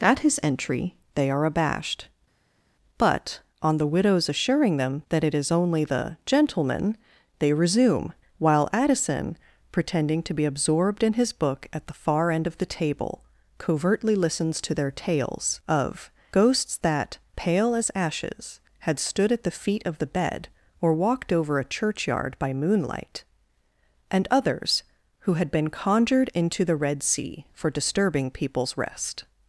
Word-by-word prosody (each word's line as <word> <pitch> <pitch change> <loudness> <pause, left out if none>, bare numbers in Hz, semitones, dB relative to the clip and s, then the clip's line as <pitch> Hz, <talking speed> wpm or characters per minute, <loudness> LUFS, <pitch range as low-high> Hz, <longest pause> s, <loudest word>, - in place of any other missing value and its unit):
At 255 +3 +6
his 300 -2 +3
entry 150 +5 -2 0.2
they 140 -2 +1
are 140 +3 +1
abashed, 160 -1 -1 0.9
but, - - +1 0.2
on 155 0 +3
the 155 -1 +1
widow's 180 +1 +3
assuring 235 - +3
them 135 +3 -2
that 160 -2 +1
it 155 -2 +2
is 145 +1 0
only 170 -2 +2
the 140 +3 -3
"gentleman," 210 - +2 0.4
they 150 -1 +3
resume, 175 +9 +3 0.3
while 150 -2 +4
Addison, 260 +3 +1 0.3
pretending 165 -3 0
to 165 - -5
be 155 -1 0
absorbed 160 - +1
in 220 - +4
his 240 +1 +1
book 140 - -3
at 155 -2 -8
the 155 - -13
far 160 +2 +1
end 160 +1 0
of 165 - -12
the 185 - -2
table, 150 -6 -4 0.4
covertly 205 +7 +1
listens 165 -3 0
to - - -2
their 140 -2 -1
tales - - -2
of - - -1 0.2
"ghosts 245 +7 +4
that, 155 -4 -1 0.2
pale 210 +7 +2
as 230 -1 +1
ashes, 175 -5 -4 0.2
had 155 -4 -2
stood 200 - +1
at 235 -1 0
the 175 - -1
feet 205 +4 -3
of 170 -4 -4
the 155 - -2
bed 175 +5 -3 0.3
or 165 -2 +4
walked 215 +7 0
over 150 -4 +1
a 135 - -8
churchyard 215 -10 -2
by 135 -1 -2
moonlight; 165 +11 -2 0.9
and 190 -1 +2
others, 265 +1 +3 0.4
who 190 -5 +1
had 170 -3 -1
been 155 -1 +1
conjured 235 - +3
into 170 +2 +1
the 170 -2 +1
Red 145 -1 -2
Sea 145 +1 0
for 160 - -2
disturbing 145 -2 0
people's 130 -3 -3
rest." - - -5
165 Hz, 155 wpm, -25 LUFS, 150-200 Hz, 0.9 s, At